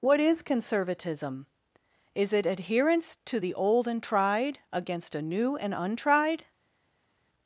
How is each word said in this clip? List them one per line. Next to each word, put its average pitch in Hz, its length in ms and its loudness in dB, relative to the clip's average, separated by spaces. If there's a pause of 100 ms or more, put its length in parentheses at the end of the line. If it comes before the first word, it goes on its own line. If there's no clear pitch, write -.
What 277 180 4
is 320 220 4
conservatism? 175 1040 -2 (680)
Is 202 180 0
it 208 140 2
adherence 226 760 0
to - 140 -2
the 180 160 -2
old 226 320 2
and 233 160 -4
tried, 214 580 0 (120)
against 175 420 -6
a 151 80 -4
new 214 360 -2
and 190 160 -4
untried? 294 720 0 (1000)